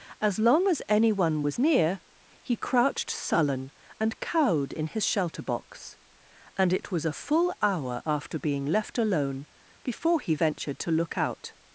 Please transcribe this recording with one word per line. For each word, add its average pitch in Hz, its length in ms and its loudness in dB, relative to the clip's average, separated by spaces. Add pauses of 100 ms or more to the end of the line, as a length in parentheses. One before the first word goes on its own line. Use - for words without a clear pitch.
(180)
As 208 200 0
long 269 280 4
as 370 220 2
anyone 196 540 4
was 147 180 0
near 196 420 2 (400)
he 240 160 -2
crouched - 540 0
sullen 139 600 -2 (280)
and 220 220 -2
cowed 180 500 0
in 156 160 -4
his 208 180 -4
shelter 175 380 -2
box, - 540 -8 (580)
and 180 180 2
it - 160 -4
was 156 160 -2
a 156 80 0
full 339 480 0
hour 139 440 0
after 151 340 -2
being 139 260 -2
left 190 320 -2
alone 147 480 0 (380)
before 320 380 0
he 160 140 0
ventured 151 460 -2
to 165 120 -4
look 165 260 -2
out. - 380 -4 (180)